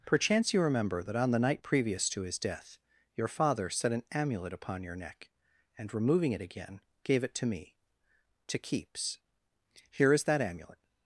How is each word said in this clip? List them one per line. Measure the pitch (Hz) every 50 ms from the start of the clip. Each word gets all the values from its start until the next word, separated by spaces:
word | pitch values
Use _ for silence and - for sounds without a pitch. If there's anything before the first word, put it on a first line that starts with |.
| _
Perchance | - 160 147 - - 208 220 226 - -
you | 190
remember | 170 151 135 120 107 98 90 87 -
that | - 104
on | 117 127 127
the | 120 113
night | 120 131 151 - -
previous | - 151 139 117 110 95 92 - -
to | - 101
his | 95 90 - -
death, | - 104 85 - - - - _ _ _ _ _ _ _ _
your | - 113
father | 110 - - 156 151 131 110 95 87
set | - - - 120
an | 117 117 - _
amulet | - 151 151 147 120 90 90 90 92
upon | - - - 95 95 92
your | 87 87
neck, | 90 87 78 - _ - _ _ _ _ _ _ _ _ _ _
and, | - 110 101 -
removing | 107 110 127 160 180 170 139
it | 107 -
again, | 92 87 - 101 90 95 98 95 _ _ _ _ _
gave | - 139 123 127
it | 127 _
to | - 131
me | 120 104 80 80 - _ _ _ _ _ _ _ _ _ _ _ _ _ _ _
to | - - -
keeps. | - - 151 110 - _ _ - - - - _ _ _ _ _ _ _ _ _ _ _ _ - _ _
Here | - - 143 135 147
is | 147 -
that | - 151 143
amulet." | 123 92 87 80 78 - - _ _ _ _ _ _